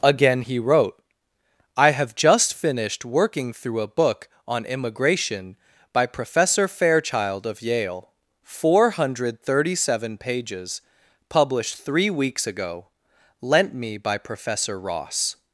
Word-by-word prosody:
Again 140 -2 +5
he 125 0 -4
wrote: 140 +7 +2 0.7
"I 150 - +8
have 140 -6 -2
just 220 - +6
finished 125 -11 -3
working 135 - -1
through 115 -1 -6
a 105 - -4
book 110 - 0 0.2
on 120 -1 -3
'Immigration' 120 - -2 0.3
by - - +3
Professor 190 +3 +2
Fairchild 160 - +1
of 110 0 -7
Yale, 115 -6 -4 0.3
four 200 +9 +3
hundred 125 - -3
thirty 150 +7 +1
seven 110 -2 -2
pages 115 -7 -6 0.5
published 135 -7 +1
three 170 +9 0
weeks 135 -8 -2
ago, 85 0 -8 0.5
lent 155 +10 +3
me 115 -4 -8
by 100 - -2
Professor 95 - -4
Ross. 95 - -3
125 Hz, 125 wpm, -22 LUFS, 115-155 Hz, 0.7 s, I